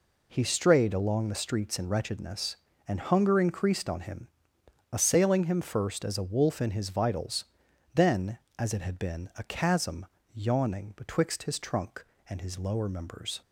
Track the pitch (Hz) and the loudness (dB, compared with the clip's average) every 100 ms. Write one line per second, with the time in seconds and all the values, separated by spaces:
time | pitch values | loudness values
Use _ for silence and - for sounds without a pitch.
0 | _ _ _ - 120 - 180 156 113 95 | _ _ _ -2 0 2 6 6 6 2
1 | 101 107 110 101 - 113 104 - 90 104 | 2 2 0 -4 -2 -2 -2 -4 0 0
2 | - 110 82 107 - - _ _ - 95 | 0 -6 -6 -6 -8 -8 _ _ -6 -4
3 | - 190 196 196 180 - - 190 - 90 | 2 4 6 4 4 2 0 0 -2 -6
4 | 90 90 - _ _ _ - _ _ 110 | -8 -10 -14 _ _ _ -20 _ _ -2
5 | - 170 196 190 170 180 - 110 101 - | 4 4 6 4 2 0 0 0 0 -2
6 | 110 98 92 110 151 - 117 101 98 95 | -4 -4 -2 2 2 2 -2 -2 -4 0
7 | 117 87 - - - _ _ _ _ - | 0 0 -4 -8 -8 _ _ _ _ 4
8 | 180 104 95 113 _ - 117 104 90 90 | 4 4 -2 -6 _ -4 -2 -2 -4 -4
9 | 92 82 92 - - - 170 180 - 85 | -4 -4 -8 -10 -10 -2 2 2 0 -8
10 | 90 _ _ 110 107 127 127 95 101 - | -12 _ _ -4 0 2 2 -2 -8 -14
11 | - - 160 - - - - 110 87 - | -4 0 0 -2 -6 -6 -4 -4 -4 -12
12 | - _ - 90 92 90 95 113 107 90 | -20 _ -10 -8 -8 -4 -2 -2 -2 -4
13 | 82 - - - _ | -8 -10 -10 -10 _